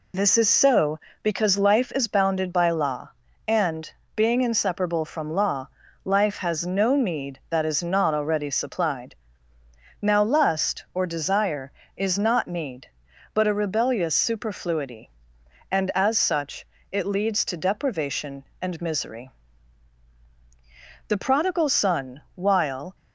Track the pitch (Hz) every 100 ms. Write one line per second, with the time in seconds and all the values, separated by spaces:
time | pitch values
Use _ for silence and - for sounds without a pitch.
0 | _ 185 202 226 220 - 277 233 151 156
1 | - - 214 208 214 202 202 214 254 -
2 | 233 202 196 190 185 175 170 165 143 127
3 | 151 _ _ _ - 220 185 160 - _
4 | _ - 220 247 240 226 196 175 180 170
5 | 156 170 151 170 202 139 131 _ - _
6 | 185 196 208 - 180 160 175 190 226 285
7 | 214 156 139 135 _ 165 156 147 170 190
8 | 180 151 147 156 143 - 139 - 165 135
9 | 127 - _ _ _ _ - - - -
10 | 208 208 214 294 226 156 - - - 180
11 | 180 165 151 196 202 143 135 - - -
12 | 196 185 214 240 - 175 147 127 - _
13 | _ - - 214 214 202 208 214 247 240
14 | 165 - - 226 220 196 175 160 135 113
15 | 113 _ - _ - - - 196 190 185
16 | 202 220 - 151 143 - - _ _ 196
17 | 180 202 220 214 - 170 185 208 277 180
18 | 143 - 143 139 - _ 185 165 165 156
19 | 117 113 131 _ _ _ - _ - _
20 | - _ - _ - - _ - - -
21 | - 202 - 269 359 349 302 - 202 160
22 | 131 131 - - 190 190 151 131 160 -
23 | _